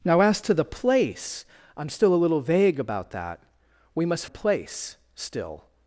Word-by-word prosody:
Now 170 0 +5
as 210 -1 +5
to 210 - +2
the 160 -5 +1
place! 255 +1 0 0.3
I'm - - -7
still 210 -4 +4
a 175 - +4
little 165 -3 +2
vague 175 +1 +3
about 105 -8 -5
that. 85 -2 -9 0.6
We 165 +1 0
must 170 0 -2
the - - -12
place, 205 -2 -3 0.2
still. - - -9
170 Hz, 175 wpm, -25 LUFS, 140-200 Hz, 0.6 s, Now